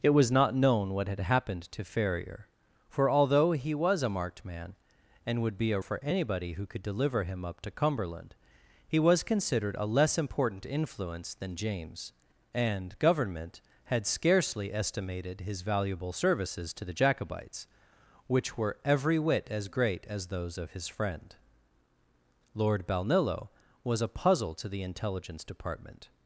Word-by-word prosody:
It - - +7
was 145 -4 +7
not 130 0 +6
known 120 -8 +4
what 100 0 -1
had 100 0 -4
happened 95 -5 0
to 110 - -7
Ferrier, 95 -3 -3 0.4
for 135 0 +3
although 145 +3 +6
he 155 -1 -1
was 175 +3 +2
a 125 - +1
marked 90 -2 -5
man 90 -1 -10 0.5
and 120 0 0
would 110 -4 -2
be 115 +1 +1
a 100 - +1
for 95 - -5
anybody 110 - -1
who 100 +4 -6
could 95 - -9
deliver 115 +2 0
him 90 0 -7
up 85 0 -8
to 105 -1 -8
Cumberland, 110 - -2 0.5
he 160 0 +3
was 170 +2 +6
considered 125 - 0
a 105 - -1
less 140 +8 +4
important 130 - -1
influence 95 - -5
than 95 -2 -8
James; 95 - -6 0.4
and 105 -5 -1
Government 105 - +2 0.3
had 115 -5 0
scarcely 135 - +3
estimated 95 -3 -4
his 95 0 -6
valuable 95 -3 -2
services 95 - 0
to - - -9
the 90 - -8
Jacobites, 135 +7 0 0.6
which 130 0 +1
were 105 -3 -2
every 145 +3 +4
whit 160 +1 +1
as 105 -2 -3
great 110 -3 0
as 100 -4 -6
those 85 -3 -6
of 85 -3 -7
his 90 -3 -7
friend. - - -5 1.2
Lord 105 -4 +1
Balnillo 90 -2 +1 0.3
was 120 -2 0
a 115 - 0
puzzle 160 - +2
to 105 - -7
the 100 -1 -6
intelligence 90 -3 -6
department. - - -10
105 Hz, 160 wpm, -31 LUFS, 95-135 Hz, 1.2 s, It